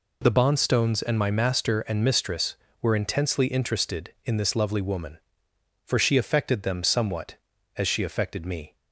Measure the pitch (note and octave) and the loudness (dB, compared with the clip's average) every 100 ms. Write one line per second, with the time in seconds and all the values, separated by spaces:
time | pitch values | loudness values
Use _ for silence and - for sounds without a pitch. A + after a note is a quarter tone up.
0 | _ _ B2 A2 C3 D3 - B2 A2+ A2 | _ _ 2 4 2 2 2 2 2 0
1 | - A2+ G2+ G#2+ A#2+ B2+ - A2 - G#2+ | -2 0 2 2 0 0 0 -2 0 0
2 | A#2+ - - E2+ - - _ _ A#2 G#2+ | 2 0 -2 -6 -6 -8 _ _ 0 0
3 | G#2 - D3 - C3 C3 B2 - - E2+ | 0 -2 0 0 0 0 -2 -2 -2 -4
4 | - _ - A2 G#2 A2+ G#2+ G#2 F#2+ F#2 | -8 _ -2 0 0 0 0 0 -2 -4
5 | D#2 D#2 _ _ _ _ _ _ - A#2+ | -6 -14 _ _ _ _ _ _ -2 0
6 | - C3+ - D3+ - A#2+ G2 F2+ F2 - | 4 2 2 0 0 -2 0 -2 0 0
7 | A2 E2+ - - _ _ _ - G2 - | 0 -2 -8 -16 _ _ _ -4 -2 -2
8 | F2+ - G2 F#2 F2 E2+ D2+ _ _ | -2 -2 -4 -4 -6 -8 -8 _ _